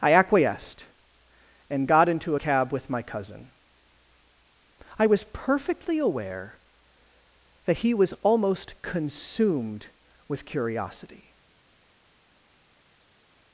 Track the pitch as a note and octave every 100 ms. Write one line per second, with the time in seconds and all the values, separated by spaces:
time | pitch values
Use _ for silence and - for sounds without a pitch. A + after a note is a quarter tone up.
0 | D3+ E3+ F#3 G3+ B2+ - - - - _
1 | _ _ _ _ _ _ _ C#3 C3+ D#3+
2 | E3+ E3 E3+ C#3+ D3+ C3+ B2+ C3+ - B2
3 | - A2 G2 G#2 A#2+ _ _ _ _ _
4 | _ _ _ _ _ _ _ _ - -
5 | G#3+ G#3 - - - C#4 - E4+ - D#4
6 | C4+ C3 G2 F#2 G2+ - _ _ _ _
7 | _ _ _ _ _ _ - E3+ A#3 A3+
8 | F#3 - G3+ A3+ G3 F#3 - - - F3+
9 | D3+ - - - A3 D3+ A2 G#2 - _
10 | _ _ - C#3+ - D3+ A#2 A2 F#2 -
11 | - - - _ _ _ _ _ _ _
12 | _ _ _ _ _ _ _ _ _ _
13 | _ _ _ _ _